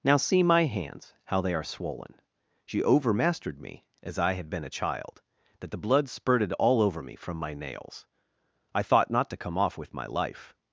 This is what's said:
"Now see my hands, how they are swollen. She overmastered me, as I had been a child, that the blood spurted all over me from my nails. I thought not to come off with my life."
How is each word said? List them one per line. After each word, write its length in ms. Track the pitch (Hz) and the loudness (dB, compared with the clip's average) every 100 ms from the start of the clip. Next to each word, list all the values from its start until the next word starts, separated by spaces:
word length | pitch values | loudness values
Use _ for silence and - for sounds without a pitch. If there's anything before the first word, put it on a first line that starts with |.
"Now 140 | 139 143 | 4 2
see 260 | - 185 | 4 4
my 220 | 175 170 | 6 4
hands, 480 | 160 104 73 - - _ | 4 -2 -6 -10 -20 _
how 160 | - 95 | -2 0
they 120 | 92 | 0
are 100 | 82 | -2
swollen. 520 | 76 - 85 64 50 - _ _ _ _ | -4 -8 -8 -6 -12 -18 _ _ _ _
She 180 | - 104 | -6 -2
overmastered 760 | 92 143 135 104 160 170 87 71 | 4 4 4 2 0 -2 -8 -10
me, 260 | 55 50 _ _ | -14 -16 _ _
as 140 | 92 87 | -8 -2
I 160 | 87 | -2
had 160 | 92 80 | -2 -4
been 140 | 85 | -6
a 60 | 71 | -6
child, 520 | - 85 65 - - _ _ _ _ | -4 -4 -4 -10 -16 _ _ _ _
that 120 | 82 | -10
the 60 | 95 | -6
blood 320 | 104 135 143 | 2 2 2
spurted 440 | - - 123 98 | -4 2 2 2
all 280 | 82 113 127 | 2 2 4
over 220 | 104 80 | 2 0
me 120 | 67 | -10
from 220 | 55 - 82 | -12 -8 -6
my 160 | 78 | -6
nails. 540 | 73 71 55 - - _ _ _ _ _ _ _ | -6 -10 -10 -14 -20 _ _ _ _ _ _ _
I 100 | 104 | -4
thought 280 | 104 117 - | 4 4 6
not 180 | 117 139 | 0 -2
to 60 | 101 | -6
come 200 | 90 87 | -4 0
off 200 | 98 - | 0 0
with 160 | 76 | -12
my 140 | 67 53 | -10 -6
life." 480 | 73 78 - - _ _ | -4 -4 -8 -20 _ _